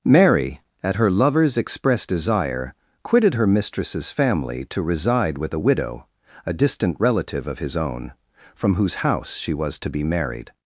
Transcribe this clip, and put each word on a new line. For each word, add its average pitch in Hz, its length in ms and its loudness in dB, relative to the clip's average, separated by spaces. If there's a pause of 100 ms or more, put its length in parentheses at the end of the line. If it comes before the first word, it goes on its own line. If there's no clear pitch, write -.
Mary, 113 580 4 (220)
at 95 140 -2
her 104 160 2
lover's 131 460 2
express - 480 -2
desire, 76 720 -2 (300)
quitted 226 300 4
her 113 120 2
mistress's 98 640 0
family 69 540 0
to - 160 -4
reside 85 560 0
with 76 140 -4
a 78 80 -4
widow, 71 480 -2 (380)
a 85 80 -4
distant 87 480 0
relative 85 480 0
of 69 120 -8
his 73 160 -4
own, 64 360 -4 (420)
from 98 200 0
whose 92 220 0
house 117 400 -4
she - 180 -4
was 73 240 -4
to - 120 -6
be 73 140 -4
married. 69 480 -4 (180)